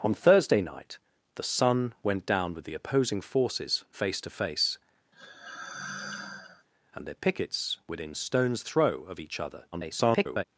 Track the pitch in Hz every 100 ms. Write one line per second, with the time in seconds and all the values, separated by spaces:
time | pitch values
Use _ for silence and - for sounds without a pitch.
0 | 110 107 170 196 - 107 82 65 - -
1 | _ _ _ - - - 127 123 123 -
2 | 104 98 - 98 87 82 76 78 - 135
3 | 123 101 - 135 127 - - - - -
4 | 98 - 85 - 95 76 - - _ _
5 | _ _ - - - - - - - -
6 | - - - - - - _ _ _ -
7 | 73 71 190 - - - - - - 82
8 | 78 76 - 127 127 120 - 160 143 67
9 | 82 82 78 - 78 - - 85 82 -
10 | 120 110 95 104 90